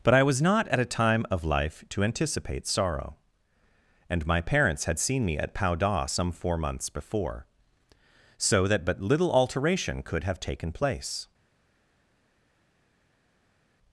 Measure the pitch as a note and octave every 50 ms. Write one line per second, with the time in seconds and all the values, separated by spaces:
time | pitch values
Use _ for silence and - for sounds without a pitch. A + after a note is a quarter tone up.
0 | _ A#2 A#2+ C3 C3+ C#3+ C#3 B2+ D#3 F3+ G#3 A3+ G#3+ - - B2+ B2 A#2 - -
1 | A2+ A2+ A2 A2+ A2 - F#2+ F2 D#2+ D#2+ D2 C#2+ C#2+ D#2+ - - - _ - -
2 | G2+ A2 A#2+ - E3 D3+ - - - - - - - - - A#2 G2 F2+ D#2+ C#2
3 | - - - _ _ _ _ _ _ _ _ _ _ _ _ _ _ _ _ _
4 | _ _ E2+ F2 D2+ D#2 E2+ E2+ E2+ - B2 D3 C#3+ G2 D#2 - - - E2 -
5 | - - C3 C3+ A#2 F2+ D#2 D2 - - _ - G#2 F2+ F2 E2 G2 G2+ G#2 E2
6 | C2+ - - - F2+ F2+ E2 - - F2+ E2+ E2 D#2+ C#2+ C2+ C2 - - _ D2
7 | - - - G#2+ F#2 C#2 A1+ A#1 - _ _ _ _ _ _ _ _ _ - _
8 | _ _ _ _ _ _ _ _ - - A2+ G2 F#2 G2 G#2+ F2+ D#2 F2+ F2 -
9 | G2 G2+ C#3 D#3 F3+ E3 - B2+ B2+ B2 - C#3 C3 E3 F#3+ F3+ - - C2+ C2+
10 | - - - E2 D#2+ G2+ F#2 - - - C#2 - - E2 D#2+ - C#3+ C#3 G#2 E2
11 | - - - - - _ _ _ _ _ _ _ _ _ _ _ _ _ _ _
12 | _ _ _ _ _ _ _ _ _ _ _ _ _ _ _ _ _ _ _ _
13 | _ _ _ _ _ _ _ _ _ _ _ _ _ _ _ _ _ _